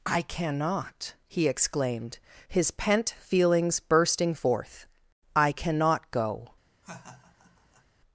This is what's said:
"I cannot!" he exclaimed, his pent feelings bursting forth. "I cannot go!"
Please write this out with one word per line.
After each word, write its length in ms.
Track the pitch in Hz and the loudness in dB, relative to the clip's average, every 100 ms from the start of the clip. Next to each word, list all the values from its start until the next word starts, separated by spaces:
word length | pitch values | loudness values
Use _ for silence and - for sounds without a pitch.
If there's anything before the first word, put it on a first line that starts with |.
| - | -2
"I 160 | 175 | -4
cannot!" 880 | 165 - 170 143 151 185 - _ - - _ | -4 -6 -4 -2 -2 -4 -6 _ -16 -16 _
he 200 | - 151 | 0 0
exclaimed, 680 | 131 - 147 131 117 117 - _ - - | 2 -2 0 -2 -2 -8 -14 _ -20 -2
his 240 | 185 170 | 0 0
pent 380 | - 214 208 226 - | -2 0 0 0 -10
feelings 600 | - 185 175 170 170 165 | -2 2 4 4 2 -4
bursting 520 | _ 160 170 - 170 | _ 2 4 0 -2
forth. 540 | 160 131 113 - - - _ _ _ _ | 0 -2 -2 -6 -18 -20 _ _ _ _
"I 180 | 151 147 | 2 2
cannot 600 | 143 165 156 160 156 _ | 0 -2 2 2 2 _
go!" 400 | 123 110 107 117 _ _ _ - 147 - 127 _ _ _ _ _ _ _ _ _ | -2 -2 -4 -12 _ _ _ -20 -20 -18 -20 _ _ _ _ _ _ _ _ _